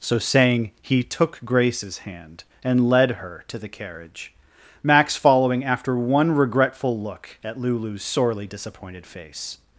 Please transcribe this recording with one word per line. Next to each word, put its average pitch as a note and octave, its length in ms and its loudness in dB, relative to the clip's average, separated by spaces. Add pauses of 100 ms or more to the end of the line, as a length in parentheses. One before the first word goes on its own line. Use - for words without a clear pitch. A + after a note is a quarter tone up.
So - 160 -2
saying A#2+ 540 2 (100)
he B2+ 220 0
took - 420 -2
Grace's A#2+ 560 -2
hand E2 460 -16 (180)
and B2 260 2
led B2+ 220 4
her F2+ 380 -12
to A#2 100 -10
the G#2 80 -12
carriage, E2 680 -16 (480)
Max D3 360 4
following C3 460 4
after B2+ 340 -2
one C#3 340 2
regretful C3 680 0
look G#2 460 -12
at A2+ 160 -10
Lulu's A2+ 420 -4
sorely A2+ 460 -2
disappointed F#2 580 -14
face. - 520 -16 (220)